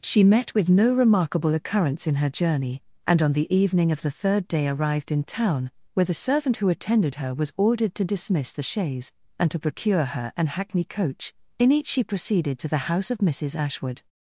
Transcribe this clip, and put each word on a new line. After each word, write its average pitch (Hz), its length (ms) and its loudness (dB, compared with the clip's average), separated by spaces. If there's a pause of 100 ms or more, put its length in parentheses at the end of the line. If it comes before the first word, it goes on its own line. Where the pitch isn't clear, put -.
She - 200 4
met 214 320 4
with 185 120 2
no 202 280 4
remarkable 180 580 2
occurrence 160 540 -2
in 147 80 0
her 143 140 0
journey; 139 520 -2 (240)
and 170 160 4
on 147 120 2
the 151 220 0
evening 180 360 2
of 151 100 -2
the 151 80 -2
third 196 380 -2
day 147 200 0
arrived 151 440 -2
in 147 120 0
town; 147 460 -2 (240)
where 180 140 0
the 175 140 0
servant 269 360 0
who 196 120 0
attended 175 460 0
her 131 200 -4
was 143 200 -4
ordered 220 380 0
to 190 180 -4
dismiss 180 400 -2
the 143 140 -6
chaise, 139 480 -4 (240)
and 175 140 2
to 170 80 -6
procure 170 460 0
her 123 300 -6
an 165 120 -2
hackney 175 380 -4
coach, - 500 -6 (240)
in 247 120 4
each 294 140 2
she - 180 0
proceeded 170 540 0
to - 100 -8
the 147 220 -2
house 180 220 -2
of 240 100 -4
Missus 147 340 0
Ashwood. 139 460 -4 (240)